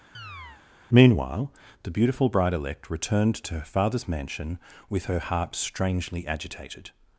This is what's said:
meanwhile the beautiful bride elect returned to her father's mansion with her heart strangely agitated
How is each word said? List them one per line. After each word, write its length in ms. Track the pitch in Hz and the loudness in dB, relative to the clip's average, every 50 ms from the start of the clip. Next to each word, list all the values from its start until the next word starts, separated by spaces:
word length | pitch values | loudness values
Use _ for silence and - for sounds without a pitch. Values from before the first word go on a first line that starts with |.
| _ - - 1077 1077 - 1077 - 1047 960 - - - _ - - - - 117 | _ -20 -18 -16 -16 -14 -14 -16 -16 -18 -20 -20 -20 _ -20 -20 -4 6 8
meanwhile 600 | 120 127 127 107 73 65 65 67 95 139 139 - - - - - _ - | 10 10 10 8 4 0 -4 -4 -6 -6 -8 -12 -20 -20 -20 -20 _ -12
the 80 | 98 | -6
beautiful 360 | 82 101 113 123 131 - 135 | 0 2 2 2 2 2 0
bride 260 | 120 - 98 90 90 87 | 2 4 2 2 2 0
elect 360 | 80 71 69 73 _ - - | -2 -2 -4 -6 _ -8 -8
returned 460 | 82 78 - - 107 104 104 113 110 | -6 -6 -2 0 0 2 2 2 0
to 260 | - - - 85 80 | -2 -6 -8 -8 -8
her 60 | 76 | -8
father's 420 | - - 95 98 110 117 120 - | -2 0 0 0 2 0 -4 -4
mansion 500 | - 82 73 69 67 - - 80 80 87 - - - - - - - | -4 -4 -4 -4 -8 -8 -8 -8 -8 -8 -10 -12 -20 -20 -20 -12 -6
with 160 | 104 92 - | -6 -4 -2
her 140 | - 90 85 | -2 -4 -2
heart 340 | - - 90 85 87 - - | -2 -2 -2 -2 -2 -4 -6
strangely 720 | - - - - - 95 95 90 90 85 - 90 87 - | -8 -8 -8 -4 -2 -2 0 0 -2 -4 -4 -8 -8 -6
agitated 640 | 73 78 78 - - - - 69 65 - - - - _ _ - _ _ | -6 -6 -6 -6 -12 -12 -14 -14 -14 -14 -16 -16 -20 _ _ -20 _ _